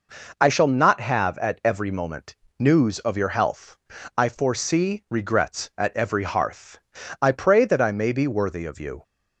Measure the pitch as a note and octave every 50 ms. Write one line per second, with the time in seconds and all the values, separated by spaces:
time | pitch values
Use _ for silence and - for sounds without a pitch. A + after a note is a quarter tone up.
0 | _ _ - - - - - _ C#3 C#3+ - - E3 C#3+ C3 B2+ D3+ F#3 - -
1 | A2 A2+ C3 A2+ G2 F#2 E2+ - - A2 G#2 _ - A2+ A2 G2 G#2 G2 F#2+ F#2
2 | F2 E2 D#2 C#2 _ - - _ _ _ _ _ A#2+ C#3 D#3+ E3 B2+ G#2+ G2 -
3 | - A2+ F#2+ G2+ G2 F#2+ F#2+ A#2 G#2 B1+ - - - - - _ _ _ - -
4 | - - _ - B2 A#2+ - - C#3+ C3 A#2 - - - E3 E3 F3+ F#3+ G3+ G#3
5 | _ _ A#2 A#2 G#2 G2 A2 G#2 D#2 - - - - - _ - G#2 G#2 - A2+
6 | A2+ G#2 G#2+ G2+ G2 F#2 - F#2+ D#2 - - - - - - _ _ _ _ -
7 | - - - _ C3+ C3+ C3 - - F#3 G3 A3 B3+ A3 F3+ B2+ B2 G#2+ G2+ G#2
8 | A2 A#2+ A#2+ C3 C#3+ C#3+ G#2+ G#2 G2+ F#2+ E2+ F2 E2+ D#2 C#2+ - D2+ C#2+ C2 -
9 | _ _ _ _ _ _ _ _